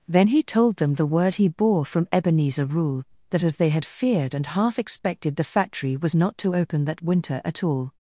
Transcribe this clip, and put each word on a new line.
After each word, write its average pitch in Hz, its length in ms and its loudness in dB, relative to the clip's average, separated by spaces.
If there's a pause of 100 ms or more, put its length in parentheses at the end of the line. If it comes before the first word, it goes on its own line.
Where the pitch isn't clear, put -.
Then 180 200 6
he 285 160 4
told 233 340 2
them 143 180 2
the 156 100 0
word 170 300 0
he 202 120 2
bore 185 380 2
from 170 260 -2
Ebenezer 156 540 2
Rule 143 380 -2 (260)
that 175 140 -2
as 165 120 0
they 165 140 2
had 151 160 0
feared 190 480 -2
and 143 120 -4
half 208 320 -2
expected, 170 580 -4
the 165 80 -2
factory 139 520 -2
was 151 180 -2
not 175 260 0
to 185 160 -2
open 160 300 0
that 156 160 -6
Winter 165 440 -2
at - 180 -4
all. 135 300 -2 (220)